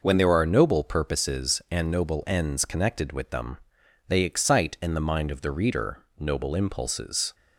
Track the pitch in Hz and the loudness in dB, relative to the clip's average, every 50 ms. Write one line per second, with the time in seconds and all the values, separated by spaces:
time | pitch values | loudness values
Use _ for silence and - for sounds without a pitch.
0 | - 95 95 92 92 90 85 82 80 80 90 127 170 156 92 78 73 _ - 82 | 4 4 4 6 6 6 6 6 4 4 6 4 6 6 4 0 0 _ -2 -2
1 | 76 - - - - - 67 65 65 - - - - _ 87 87 82 82 82 87 | 0 0 -2 -2 -2 -2 -4 -4 -2 -4 -4 -4 -4 _ -2 -2 0 0 0 -2
2 | 87 78 80 76 - - 95 90 80 76 71 67 - - - 82 92 117 - - | 0 0 -2 -4 -2 -2 -2 0 0 -2 -2 -4 -4 -4 -2 -2 -2 -2 -2 -4
3 | 82 67 73 67 64 _ - 62 60 60 64 - - _ _ _ _ _ _ _ | -6 -6 -6 -8 -8 _ -8 -8 -6 -8 -12 -14 -16 _ _ _ _ _ _ _
4 | _ - 92 95 92 85 _ - - - 143 117 85 76 - _ - 85 80 80 | _ 0 0 2 2 0 _ -4 2 4 4 4 2 0 -6 _ -4 -2 0 0
5 | 78 80 80 78 76 73 73 71 - 76 69 78 101 123 - 67 53 50 - - | 0 0 0 0 -2 -2 -6 -6 -6 -6 -4 -2 -2 -2 -2 -2 -6 -6 -10 -12
6 | _ _ _ - 73 76 71 65 67 67 76 92 101 95 - - 62 - - - | _ _ _ -8 -4 -4 -2 -2 -2 -2 -2 -2 -2 -2 -4 -6 -6 -6 -6 -8
7 | 57 - - - - - _ _ _ _ _ | -8 -6 -6 -6 -6 -6 _ _ _ _ _